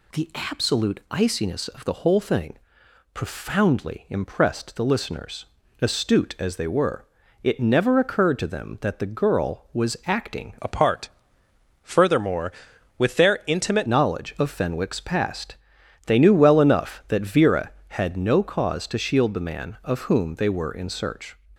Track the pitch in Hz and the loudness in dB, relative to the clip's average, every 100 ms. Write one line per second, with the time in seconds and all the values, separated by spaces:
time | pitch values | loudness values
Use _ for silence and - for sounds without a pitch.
0 | _ 151 160 - - - - 120 107 98 | _ -8 -6 -8 -10 -6 -2 0 0 -4
1 | _ 151 233 - 101 87 - - - 92 | _ 0 0 0 -4 -4 -10 -8 -6 0
2 | 170 202 - 131 76 - _ _ _ _ | 2 2 0 -4 -4 -16 _ _ _ _
3 | _ - - - - 170 208 120 - - | _ -10 -10 -10 -4 2 2 2 -2 -10
4 | _ 101 95 - 135 - - - 120 135 | _ -6 -6 0 0 0 -12 -4 0 0
5 | - - - - - _ _ _ 117 - | -2 -10 -10 -16 -18 _ _ _ -2 -2
6 | - 226 - - 92 90 82 113 127 - | 2 2 2 -6 -6 -4 -4 0 -2 -4
7 | _ _ _ _ 123 117 117 131 226 262 | _ _ _ _ -2 0 2 4 4 2
8 | 254 - 185 131 78 78 52 - 104 - | 0 0 0 0 -4 -6 -10 -6 -6 -4
9 | 101 110 208 127 67 - _ 120 117 - | -8 -2 0 0 -2 -6 _ -4 -2 -4
10 | - 214 - - - - - - 147 87 | -4 -4 -6 -12 -12 -12 -10 0 0 0
11 | - _ _ _ _ _ _ _ - - | -10 _ _ _ _ _ _ _ -2 2
12 | 180 147 98 90 87 - - _ _ _ | 4 2 0 -4 -6 -10 -20 _ _ _
13 | 123 - 180 208 - 170 - 208 131 123 | 0 4 4 4 -2 -2 0 0 2 2
14 | 127 80 - - 147 - 87 82 98 - | 2 -2 -10 -4 -4 -2 -4 -2 -6 -8
15 | - 175 - - - - _ _ _ _ | -6 -4 -4 -6 -16 -18 _ _ _ _
16 | - 113 175 190 147 151 147 95 - - | 0 6 6 8 8 8 6 4 0 -16
17 | - 104 101 143 156 80 - - - - | -4 -4 0 4 4 4 -4 -16 -12 -4
18 | 92 90 95 156 202 - 104 78 - 113 | -4 -2 0 0 0 -2 -2 -4 -6 -6
19 | - 135 117 95 85 76 69 110 - 127 | 0 2 2 -2 -6 -6 -10 -12 -6 -6
20 | - 143 82 80 104 92 80 - 90 - | 0 0 0 -2 -2 -2 -6 -6 -8 -6
21 | 78 - - - _ | -8 -8 -16 -20 _